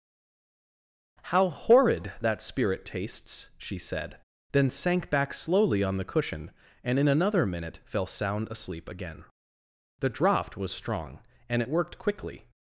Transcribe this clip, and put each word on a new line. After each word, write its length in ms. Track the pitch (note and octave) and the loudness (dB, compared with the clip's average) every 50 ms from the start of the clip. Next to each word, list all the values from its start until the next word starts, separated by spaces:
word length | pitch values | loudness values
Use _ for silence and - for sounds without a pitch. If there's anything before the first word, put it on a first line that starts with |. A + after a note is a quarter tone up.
| _ _ _ _ _ _ _ _ _ _ _ _ _ _ _ _ _ _ _ _ _ _ _ _ - | _ _ _ _ _ _ _ _ _ _ _ _ _ _ _ _ _ _ _ _ _ _ _ _ -8
"How 260 | - F3 F#3 F#3+ F3+ | 0 4 4 4 4
horrid 600 | C#3+ - - - A#3 B3+ C4+ F3+ G#2 E2 F2 G2+ - - | 0 -6 6 8 8 8 10 6 2 2 -2 -8 -8 -2
that 220 | - A2+ G#2+ - | 0 0 0 0
spirit 440 | - - - C3+ A#2+ G2+ F#2+ - - | -6 -6 0 0 2 2 0 -2 -4
tastes!" 640 | - - G2 F#2+ A2 - - - - - - - - - - | -8 -6 -6 -6 -4 -8 -10 -10 -8 -10 -10 -10 -12 -18 -16
she 200 | - - F#2+ F2+ | -10 -8 -8 -8
said, 400 | - - - D#2+ D#2 D#2+ - - _ _ _ _ _ _ | -6 -6 -6 -6 -6 -8 -12 -18 _ _ _ _ _ _
then 180 | - C#3 C#3 C3 | 2 2 2 4
sank 400 | - - - F3+ F3+ F3+ E3+ - | 0 0 0 0 0 0 0 0
back 240 | - C#3+ C#3 - - | 0 0 0 0 -4
slowly 480 | - - D#3 F3 G3 A3 E3 A2 G2 | -6 -2 2 4 4 4 4 4 2
on 160 | G2 F#2+ F#2+ F#2+ | 2 0 0 -2
the 60 | F#2 | -4
cushion 480 | - - D#3+ C#3+ - - D#2 D2+ - - _ - - _ _ - | 0 -2 -2 -2 -2 -6 -8 -10 -12 -16 _ -20 -20 _ _ -4
and 140 | B2 B2+ C#3 | -2 0 2
in 100 | C#3+ D3 | 4 4
another 360 | C#3 D3+ F3 G3+ G#3+ F#3 B2+ | 4 4 2 2 2 2 2
minute 360 | G2 F2 E2+ E2 E2 - - - | 2 0 -4 -6 -8 -10 -14 -16
fell 220 | - - G#2 F#2+ | -4 -2 -2 -2
sound 420 | - - - G#2+ G2 G2+ G#2+ A2 - | -2 -4 -4 -2 -2 -2 -2 -4 -6
asleep 380 | A2+ - - - F2 E2 - - | -6 -8 -8 -8 -8 -8 -8 -12
again. 360 | F#2 F2+ F#2+ E2 D#2+ D2 - - _ _ _ _ _ _ _ _ _ _ _ _ _ _ | -10 -8 -10 -10 -10 -12 -18 -20 _ _ _ _ _ _ _ _ _ _ _ _ _ _
The 100 | C3 C3 | -4 -2
draught 460 | - - D#3+ G3 F#3+ A2 F2 - - | 0 2 2 4 4 2 0 -4 -6
was 160 | G2 G2 F2+ | -6 -4 -4
strong 500 | - - - - A2+ F2 D#2+ - C2 - - - _ _ - - | -4 -4 -4 -4 -4 -4 -4 -8 -12 -18 -20 -20 _ _ -6 -2
and 140 | A#2+ A#2+ | 0 0
it 80 | A#2 A#2 | 0 0
worked 300 | D3 E3+ E3+ E3+ - - | 0 -2 -2 -2 -8 -4
quickly. 480 | - G3+ G3+ - - D#2+ - - - _ _ _ | -4 -4 -4 -4 -8 -10 -10 -10 -18 _ _ _